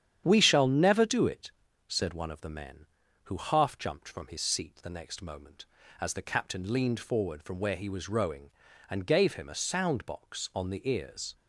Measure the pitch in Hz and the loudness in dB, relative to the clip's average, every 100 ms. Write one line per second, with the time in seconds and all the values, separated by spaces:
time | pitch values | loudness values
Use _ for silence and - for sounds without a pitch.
0 | _ _ 160 214 - 151 131 139 185 208 | _ _ 4 6 8 6 6 6 6 6
1 | 226 247 117 - - _ _ _ _ - | 4 4 2 0 -14 _ _ _ _ -4
2 | 90 82 82 78 80 76 69 71 73 _ | -2 -4 -6 -6 -10 -10 -12 -16 -20 _
3 | _ _ - 95 - 156 139 - - 73 | _ _ -8 -8 0 2 2 0 -8 -8
4 | - - 80 78 - - 85 - 87 85 | -12 -14 -12 -6 -4 -4 -6 -12 -12 -10
5 | 80 - 87 73 71 - - _ - - | -10 -12 -10 -12 -14 -20 -20 _ -20 -8
6 | 87 - - - - 95 92 127 127 113 | -6 -6 -4 -4 -4 -6 -2 0 0 -2
7 | - 117 95 76 - 92 104 90 101 95 | -2 -2 -2 -6 -10 -4 -4 -4 -6 -6
8 | 85 113 92 69 71 _ _ - - 98 | -4 -2 -2 -4 -14 _ _ -20 -8 -6
9 | 95 160 196 - 71 78 - 185 180 123 | 2 4 4 0 -10 -8 -4 -2 0 -2
10 | - 76 _ - - - 92 98 131 113 | -4 -12 _ -12 -6 -4 -4 -4 -2 -4
11 | 67 - - - | -4 -10 -12 -12